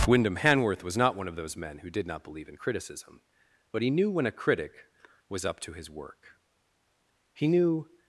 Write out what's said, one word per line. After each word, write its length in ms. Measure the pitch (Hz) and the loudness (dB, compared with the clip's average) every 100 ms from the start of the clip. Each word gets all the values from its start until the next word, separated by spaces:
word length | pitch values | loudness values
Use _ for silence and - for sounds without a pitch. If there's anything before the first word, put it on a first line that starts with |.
| - | 6
Wyndham 300 | 123 107 90 | 6 4 4
Hanworth 440 | 151 139 113 92 | 6 6 4 -2
was 160 | 90 101 | -4 2
not 180 | 127 | 2
one 120 | 98 92 | 2 -8
of 80 | |
those 200 | 85 80 | -8 -10
men 240 | - 80 73 | -8 -10 -10
who 120 | 90 | -6
did 160 | 104 87 | -6 -4
not 160 | 78 | -8
believe 260 | - 78 76 | -10 -14 -14
in 60 | - | -8
criticism, 680 | - 104 - - - - _ _ _ _ _ | -6 -6 -8 -16 -18 -20 _ _ _ _ _
but 120 | 110 | -2
he 80 | 120 | 0
knew 200 | 151 208 | 2 2
when 160 | 180 120 | 2 -2
a 60 | |
critic 540 | - - 101 73 - - _ - _ _ | 0 0 0 -2 -14 -20 _ -20 _ _
was 160 | 98 | -4
up 160 | 92 85 | -4 -6
to 120 | - | -10
his 160 | 82 78 | -14 -14
work. 500 | 76 69 - - _ _ _ _ _ _ _ _ _ _ | -14 -16 -18 -20 _ _ _ _ _ _ _ _ _ _
He 140 | - 151 | -2 2
knew 420 | 175 175 160 147 _ | 4 2 0 -6 _